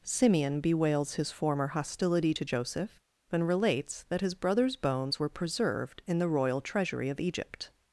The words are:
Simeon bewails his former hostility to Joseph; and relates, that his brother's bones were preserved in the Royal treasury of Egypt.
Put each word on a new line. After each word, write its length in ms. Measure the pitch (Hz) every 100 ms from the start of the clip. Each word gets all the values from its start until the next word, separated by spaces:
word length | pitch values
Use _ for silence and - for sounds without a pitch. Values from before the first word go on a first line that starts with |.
Simeon 580 | - - 247 170 139 147
bewails 540 | 165 165 156 147 143
his 160 | - 147
former 360 | - 156 143 139
hostility 680 | 151 139 - 185 170 160
to 140 | 156
Joseph; 580 | 147 123 123 - 196 - _ _ _
and 160 | 170 165
relates, 560 | 180 214 131 - - -
that 120 | 180
his 140 | 190
brother's 420 | 180 180 202 262 254
bones 460 | 143 131 131 -
were 100 | 147
preserved 720 | - 170 - 208 110 127 - -
in 120 | 170
the 100 | 175
Royal 340 | 147 131 131
treasury 480 | - 208 185 123 131
of 100 | 139
Egypt. 500 | 175 - - - - _ _